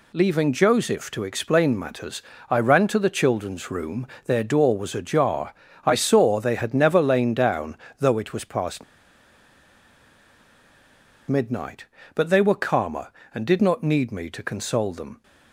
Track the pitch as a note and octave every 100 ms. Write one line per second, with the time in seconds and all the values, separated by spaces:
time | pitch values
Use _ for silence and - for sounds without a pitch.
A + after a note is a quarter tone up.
0 | _ E3+ F#3+ D#3 D3+ B2 G3 A#3+ - -
1 | - - G2 - - D#3+ D#3+ G#2+ E2 -
2 | - - - - - A#2+ A#2 D3+ G3+ G#3+
3 | G3 - C#3 A2+ G2+ F2+ - F#2 D#2 G#2
4 | B2 - - B2 A2 D3 C#3+ G2+ G2+ A2
5 | F2+ D#3 B2+ D2 D2 _ - - - B3
6 | - A3 C3+ G#2 A#2+ A#2 A2+ C3 D#3 F3
7 | C#3 B2+ A#2+ A#2 B2 E2 D#2 - - _
8 | C3+ A2 G#2 A2+ - G#2+ F2+ - - _
9 | _ _ _ _ _ _ _ _ _ _
10 | _ _ _ _ _ _ _ _ _ _
11 | _ _ - C#3 A#2 A2+ C#2 - - -
12 | - - D#3+ F#3+ G3+ F#3+ - C#3+ F#2 D2
13 | - _ - A2+ A2 F3+ G3 E3 D3+ D3+
14 | A#2+ G2 E2 - - G2+ - B2 G#2 E2
15 | D2 - _ _ _